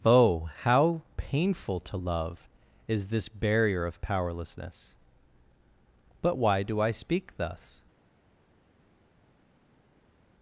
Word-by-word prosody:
Oh, 110 Hz, -9 st, +7 dB
how 155 Hz, +7 st, +5 dB, 0.2 s
painful 145 Hz, -, -1 dB
to 100 Hz, -, -8 dB
love 85 Hz, -2 st, -4 dB, 0.4 s
is 105 Hz, -3 st, -1 dB
this 110 Hz, 0 st, -1 dB
barrier 105 Hz, -4 st, +2 dB
of 85 Hz, 0 st, -8 dB
powerlessness! 90 Hz, -4 st, -5 dB, 1.3 s
But 175 Hz, +1 st, +2 dB
why 105 Hz, -5 st, +3 dB
do 105 Hz, +1 st, -2 dB
I 110 Hz, +1 st, +3 dB
speak 170 Hz, -, -2 dB
thus? 60 Hz, +1 st, -7 dB
105 Hz, 90 wpm, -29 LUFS, 90-120 Hz, 1.3 s, Oh